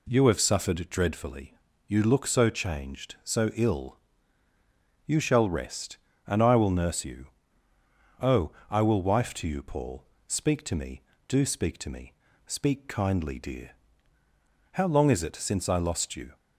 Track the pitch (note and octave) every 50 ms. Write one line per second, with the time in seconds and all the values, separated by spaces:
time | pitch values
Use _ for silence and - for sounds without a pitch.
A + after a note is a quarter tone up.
0 | _ - A#2 C3 C3+ B2 G2+ - - - G#2 F#2+ - G2+ F2+ E2 E2+ - - -
1 | F2+ E2+ D#2 - - D2 C#2 C#2+ C#2 - _ _ _ _ _ _ _ _ G2+ G#2+
2 | G#2+ A2 C3+ C3+ - - - C3 A#2+ A2 G#2+ - - F#2+ D#2 C#2+ C#2 C2+ C#2 -
3 | - - - _ _ - - A#2 A2 A2 - A2 A#2 A#2 E2+ C#2 C2 C2 - _
4 | _ _ _ _ _ _ _ _ _ _ _ _ _ _ _ _ _ _ _ _
5 | _ - D3 D#3 - - C3 A#2+ A2+ G2 E2+ C#2+ B1+ - - - - - - _
6 | _ _ _ _ _ - G#2 G#2+ A2+ A#2+ B2 A#2 G#2+ G2 F#2 F2 E2+ F2 E2 -
7 | - C#2 A#1+ B1+ C2+ - _ _ _ _ _ _ _ _ _ _ _ _ _ _
8 | _ _ _ _ - C3 C3 G#2+ D#2+ D2 - - - - G#2 G#2+ A2 A2 A2 G2
9 | F2 F#2 G2+ A#2+ A#2+ - - - - E2 D2 C#2+ C#2 - - D2 B1 B1+ C2 C2
10 | _ _ _ _ _ _ - - _ D3+ D3+ C#3+ - - G2+ D#2+ C2+ C2 C2 -
11 | _ _ _ _ _ - B2+ C3+ C#3+ - - - G2+ E2+ - - - - B1+ B1
12 | B1+ - _ _ _ _ _ _ _ - - - - C#3+ C3+ C#3 _ - - -
13 | G2+ F#2+ F#2+ F2+ D#2 D2 C2+ C2 - C#2+ C2 B1 B1 - - _ _ _ _ _
14 | _ _ _ _ _ _ _ _ _ _ _ _ _ _ _ - F#3+ F#3 D3 D3
15 | D3 D3 B2 F2 E2 D2 - - - - G#2 F#2+ - - F#2 F2 E2+ E2+ E2 -
16 | - - - - B1 B1 - _ _ _ _